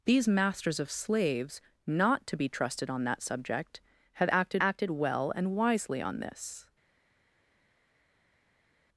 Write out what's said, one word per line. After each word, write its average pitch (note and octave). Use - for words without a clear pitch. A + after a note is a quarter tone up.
These B3
masters G3
of D3
slaves, D3
not F#3
to -
be C#3+
trusted C3
on C3
that A#2+
subject, B2
have -
acted F#3
acted F#3+
well C#3+
and F#3+
wisely A3
on F2+
this. -